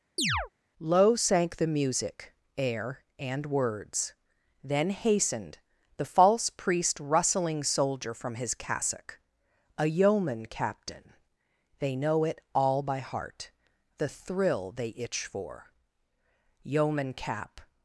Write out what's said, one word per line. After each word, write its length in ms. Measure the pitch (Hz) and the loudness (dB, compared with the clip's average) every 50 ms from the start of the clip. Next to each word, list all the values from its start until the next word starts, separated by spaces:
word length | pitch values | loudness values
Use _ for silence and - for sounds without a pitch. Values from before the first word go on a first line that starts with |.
| _ _ _ - - - 1077 - 640 453 _ _ _ _ _ _ | _ _ _ -4 -2 -2 -2 -2 -4 -6 _ _ _ _ _ _
Low 360 | 160 156 175 180 196 214 240 | 0 4 6 8 8 8 6
sank 400 | 233 - - 202 170 175 170 - | 4 2 4 4 4 2 0 0
the 120 | - 165 | -2 0
music, 640 | 160 156 147 139 131 123 - 117 - _ - - - _ _ _ _ _ | 0 2 2 2 2 0 -2 -4 -4 _ -10 -20 -20 _ _ _ _ _
air 480 | - 139 123 117 110 101 123 135 - _ _ _ | -2 -2 -2 0 -2 -4 -6 -8 -10 _ _ _
and 280 | - 147 127 131 143 147 | -10 -6 -4 -4 -4 -4
words. 680 | 151 139 139 127 117 107 104 - - - - - - - _ _ _ _ _ _ _ _ _ | -2 0 2 2 0 0 -4 -10 -6 -6 -6 -6 -6 -10 _ _ _ _ _ _ _ _ _
Then 280 | - 131 143 143 156 185 | -6 -2 0 0 0 0
hastened. 720 | 202 - - 233 214 202 - - - 113 98 76 76 _ _ _ _ _ _ _ _ | -2 -2 2 2 2 2 2 -2 -2 -6 -8 -12 -16 _ _ _ _ _ _ _ _
The 80 | - 147 | -8 -8
false 460 | - - - 180 196 226 233 - - | 2 6 8 8 8 8 4 -2 -6
priest 500 | _ - - 196 180 175 170 - - - | _ -4 -2 0 0 2 0 -2 -4 -4
rustling 640 | 147 143 156 165 170 - - 196 175 160 156 151 139 | -2 2 2 4 4 2 0 0 0 0 -2 -2 -2
soldier 500 | - - - 139 139 135 127 127 117 113 | -2 2 2 2 2 0 -4 -6 -10 -8
from 220 | - - 123 117 | -6 -8 -8 -6
his 180 | 113 131 110 - | -4 -4 -6 -6
cassock. 640 | _ - - 117 - - - - - _ - - _ _ _ _ _ _ _ _ _ _ _ _ | _ -4 -4 -4 -2 -2 -4 -4 -6 _ -18 -20 _ _ _ _ _ _ _ _ _ _ _ _
A 80 | - 151 | -2 -2
yeoman 580 | 156 156 170 190 202 214 208 185 151 120 113 110 | 0 2 4 4 6 6 4 0 -2 -2 -4 -8
captain. 680 | - - - 127 107 101 _ _ - 82 - _ - - _ _ _ _ _ _ _ _ _ _ _ _ _ | -12 -4 -4 -4 -4 -4 _ _ -16 -16 -16 _ -20 -20 _ _ _ _ _ _ _ _ _ _ _ _ _
They 160 | 143 139 131 | -4 -4 -2
know 300 | 127 143 156 156 160 156 | -2 0 0 2 2 2
it 160 | 160 - - _ _ _ | 0 -2 -6 _ _ _
all 280 | 131 135 135 135 139 | 2 2 2 2 0
by 180 | 139 139 135 135 | -2 -2 -4 -6
heart. 520 | 127 - - 107 73 - _ - - - _ _ _ _ _ _ _ _ _ | -6 -8 -8 -8 -8 -8 _ -16 -18 -18 _ _ _ _ _ _ _ _ _
The 140 | - 156 135 | -6 -6 -6
thrill 600 | - - - - 185 185 196 180 135 104 90 95 | -6 -12 -10 -6 -2 0 2 2 2 0 -2 -8
they 180 | 110 123 120 113 - | -6 -6 -6 -6 -6
itch 280 | - 120 - - - - | -8 -8 -6 -6 -8 -8
for. 460 | - - 101 90 71 62 60 - _ _ _ _ _ _ _ _ _ _ _ _ _ _ _ _ _ _ _ | -6 -8 -8 -8 -8 -12 -14 -18 _ _ _ _ _ _ _ _ _ _ _ _ _ _ _ _ _ _ _
Yeoman 520 | _ 123 131 151 151 151 151 147 135 131 127 | _ -2 0 2 2 2 0 -2 -4 -4 -6
cap. 480 | - - - 117 104 - - _ - - _ _ _ | -8 -6 -6 -6 -6 -6 -10 _ -20 -20 _ _ _